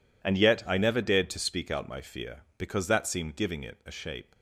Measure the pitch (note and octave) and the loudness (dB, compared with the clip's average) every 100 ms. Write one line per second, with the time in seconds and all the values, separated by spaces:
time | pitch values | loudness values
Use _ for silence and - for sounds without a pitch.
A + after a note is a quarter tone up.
0 | _ _ G2 F#2+ G#2+ A#2 - F#2+ A2 A#2+ | _ _ 0 6 6 6 0 2 2 2
1 | G#2 G2 F2+ - - F2+ D#2 D2 G1+ C2 | 4 2 2 -4 -4 -4 -4 -4 -4 -12
2 | - B1+ A#1 - _ _ F2+ G#2 F2+ A2 | -12 -10 -10 -12 _ _ -4 -2 2 2
3 | - F2+ D#2 D2+ F#2+ D#2+ A#1+ - - - | 2 -4 -6 -2 -4 -4 -10 -14 -16 -12
4 | - B1 - _ | -10 -10 -14 _